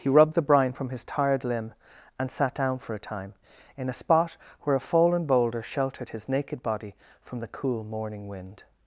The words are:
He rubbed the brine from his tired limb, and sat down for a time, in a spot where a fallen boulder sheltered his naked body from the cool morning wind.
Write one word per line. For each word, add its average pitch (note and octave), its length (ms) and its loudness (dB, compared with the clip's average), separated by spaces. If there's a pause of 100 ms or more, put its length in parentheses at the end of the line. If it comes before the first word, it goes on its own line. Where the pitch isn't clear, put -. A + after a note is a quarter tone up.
He C#3 80 0
rubbed D#3 240 8
the F3 80 2
brine C#3 320 4
from B2+ 200 -6
his B2+ 120 -8
tired C#3 400 0
limb, A2+ 300 -4 (440)
and C3 140 -4
sat C3 240 0
down C3 240 -2
for A#2 160 -8
a G#2 60 -6
time, G2 340 -8 (420)
in C3 140 -4
a B2 40 -4
spot E3 440 2 (240)
where C#3 140 2
a C3 40 0
fallen E3+ 460 2
boulder A#2+ 380 2
sheltered C3+ 460 -4
his A2 200 -8
naked C#3 320 -2
body G#2+ 340 -6 (280)
from B2 160 -10
the A2 80 -6
cool A#2+ 360 -4
morning G#2+ 440 -8
wind. F#2+ 360 -10 (220)